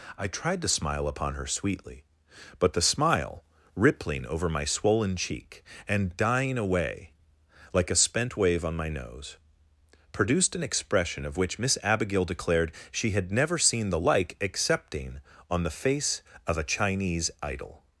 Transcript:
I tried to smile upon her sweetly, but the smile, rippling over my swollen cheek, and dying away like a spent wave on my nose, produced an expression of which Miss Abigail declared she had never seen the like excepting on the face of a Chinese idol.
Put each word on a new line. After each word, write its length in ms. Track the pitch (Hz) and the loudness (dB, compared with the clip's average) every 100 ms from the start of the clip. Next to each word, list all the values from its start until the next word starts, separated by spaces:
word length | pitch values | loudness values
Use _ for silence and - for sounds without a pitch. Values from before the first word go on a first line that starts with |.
| - - | -18 -8
I 100 | 101 | -8
tried 340 | - 160 190 | -4 -4 -2
to 60 | 104 | 0
smile 400 | - 76 73 73 | 0 -2 -2 -2
upon 280 | 71 73 | -2 -4
her 120 | 71 64 | -4 -6
sweetly, 560 | - 101 95 - 64 _ _ _ - - - | -4 -2 -4 -8 -16 _ _ _ -20 -20 0
but 140 | 90 | 2
the 80 | - | 4
smile, 640 | - - 156 117 64 - _ _ _ | 0 2 2 2 -2 -10 _ _ _
rippling 500 | - 127 - - 71 | 4 4 4 -6 -6
over 240 | 60 80 87 | -4 -2 0
my 160 | 76 | 0
swollen 500 | 73 - 104 110 101 | -2 0 4 4 2
cheek, 480 | 90 - - - - - - - | -2 -4 -6 -10 -20 -20 -16 -2
and 280 | 101 95 - | 0 0 0
dying 400 | 110 127 135 127 | 2 2 0 -2
away 560 | 98 90 71 50 - _ _ _ _ - - | 2 2 0 -6 -16 _ _ _ _ -20 0
like 160 | 92 87 | 0 2
a 60 | |
spent 400 | 95 - 113 123 | 4 4 2 -2
wave 300 | - 92 85 | 2 4 4
on 100 | 82 | 0
my 140 | 82 78 | -2 -4
nose, 480 | 73 58 62 - - _ _ _ _ _ _ _ | -6 -8 -12 -14 -16 _ _ _ _ _ _ _
produced 460 | - 101 165 180 90 | 0 2 4 2 0
an 60 | |
expression 600 | 90 - - 101 87 - | -4 -4 2 2 2 -4
of 140 | 71 76 | -6 -2
which 220 | 92 - | -2 0
Miss 180 | 123 - | -2 0
Abigail 440 | 101 110 107 98 | 2 0 2 2
declared 480 | 90 90 - 85 80 - - | 0 -2 2 2 2 -4 -10
she 200 | - 113 | -4 0
had 200 | 98 90 | 0 0
never 260 | 107 156 170 | 0 0 4
seen 340 | - 117 104 | 2 4 0
the 80 | 82 | 2
like 360 | 113 127 90 - | 4 4 2 -4
excepting 800 | 101 - - 165 - 73 65 64 - - - | -6 -2 0 0 -2 -8 -8 -12 -16 -20 -2
on 140 | 87 | 0
the 60 | 82 | 0
face 520 | - 131 143 - - _ - - | 0 0 0 -2 -4 _ -10 -4
of 100 | 80 | -4
a 60 | |
Chinese 680 | 76 - 104 98 95 85 82 - | -2 0 0 0 0 0 -2 -6
idol. 420 | 73 64 50 50 _ _ | -8 -8 -10 -16 _ _